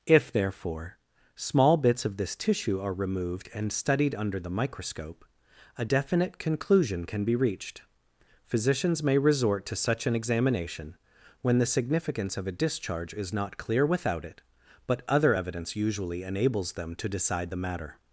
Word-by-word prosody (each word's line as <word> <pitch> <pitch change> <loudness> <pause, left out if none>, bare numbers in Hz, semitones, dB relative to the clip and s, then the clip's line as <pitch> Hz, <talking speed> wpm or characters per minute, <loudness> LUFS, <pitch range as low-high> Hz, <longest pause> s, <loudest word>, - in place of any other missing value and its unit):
If, 160 -2 +7
therefore, 90 -6 -3 0.4
small 145 +4 +5
bits 125 -4 +3
of 105 -2 -3
this 100 -3 -3
tissue 190 - 0
are 100 -1 -3
removed 95 -1 -4
and 105 -1 -4
studied 140 +5 +2
under 100 -2 -3
the 90 0 -9
microscope, 90 - -5 0.5
a 120 - -2
definite 140 +9 +1
conclusion 155 - +2
can 105 +3 -3
be 115 +2 +2
reached. 120 -6 -2 0.6
Physicians 140 +8 +1
may 140 -1 +4
resort 125 -10 +3
to - - -5
such 115 0 0
an 120 - +2
examination 115 -9 -1 0.5
when 125 -1 +3
the 120 - +4
significance 130 - -1
of 95 -1 -5
a 95 - -3
discharge 90 - -3
is 100 -3 -6
not 100 -2 -3
clear 125 +6 +2
without 145 - 0
it; - - -15 0.5
but 125 0 0
other 150 +2 +5
evidence 90 -2 -4
usually 100 -4 -2
enables 95 -1 0
them 85 0 -7
to 110 - -4
decide 90 -3 -1
the 95 - -6
matter. 90 -4 -6
105 Hz, 160 wpm, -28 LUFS, 95-135 Hz, 0.6 s, If